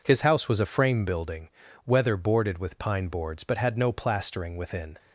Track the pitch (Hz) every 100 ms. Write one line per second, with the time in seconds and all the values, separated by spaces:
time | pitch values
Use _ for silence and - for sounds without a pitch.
0 | - 131 151 156 - 104 104 - 131 120
1 | 95 87 85 82 82 _ - - - 127
2 | 120 101 95 113 104 87 90 - 110 98
3 | 92 87 80 78 - 110 123 113 123 117
4 | 123 101 - 95 85 87 87 92 80 80
5 | _